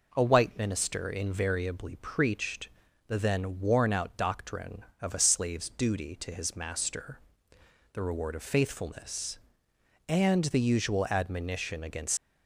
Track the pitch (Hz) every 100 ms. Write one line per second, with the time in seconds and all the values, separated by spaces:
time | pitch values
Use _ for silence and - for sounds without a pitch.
0 | _ - 120 127 113 - 107 92 - 95
1 | 92 98 98 95 95 92 90 90 85 90
2 | - - 135 104 - - - - _ _
3 | _ 107 107 95 92 92 98 120 117 98
4 | 85 - 90 92 - 90 90 95 - _
5 | 92 92 - - 87 85 - - 123 98
6 | 76 90 - 85 82 - 82 85 - -
7 | - 139 - _ _ - - _ _ -
8 | 90 82 80 78 - 143 135 - 85 -
9 | - - - - _ _ _ _ _ _
10 | - 165 190 185 151 135 120 117 - 98
11 | 95 98 90 90 87 90 - 82 80 82
12 | 78 - _ _